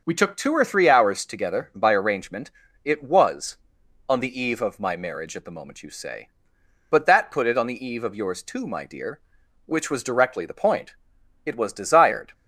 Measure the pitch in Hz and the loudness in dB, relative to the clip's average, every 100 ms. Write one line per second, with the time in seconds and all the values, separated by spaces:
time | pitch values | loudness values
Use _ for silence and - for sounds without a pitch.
0 | - 165 202 - 269 311 247 202 170 127 | -4 0 0 0 -2 0 0 4 6 6
1 | 104 95 - 95 92 101 - 98 107 101 | 6 0 -8 -6 -4 -4 -6 0 2 2
2 | 104 98 - 98 - _ _ _ 143 151 | 0 -4 -6 -12 -14 _ _ _ -4 -4
3 | 135 185 110 71 - - _ _ _ _ | 2 4 4 0 -12 -14 _ _ _ _
4 | - 127 127 127 123 113 110 - 95 87 | -2 -2 -2 -4 -4 -2 -4 -4 -6 -4
5 | 87 73 80 90 - 82 71 - 76 - | -8 -10 -10 -12 -14 -16 -16 -18 -18 -14
6 | 73 55 - _ _ _ _ _ _ 156 | -14 -14 -16 _ _ _ _ _ _ 2
7 | 156 196 - 151 120 120 117 123 127 120 | 6 4 4 -2 0 0 -2 -6 -8 -8
8 | 113 101 98 90 - 254 226 85 71 67 | -8 -6 -6 -6 -10 -10 -8 -10 -10 -10
9 | 78 143 _ _ _ _ - 156 - 135 | -10 -12 _ _ _ _ -6 -6 -2 -6
10 | 120 123 127 - 85 - 208 160 - _ | -2 2 2 0 -10 -2 0 0 -4 _
11 | _ _ _ _ - 117 107 - 95 165 | _ _ _ _ -10 -4 -4 -4 4 6
12 | 143 57 - _ | 6 2 -10 _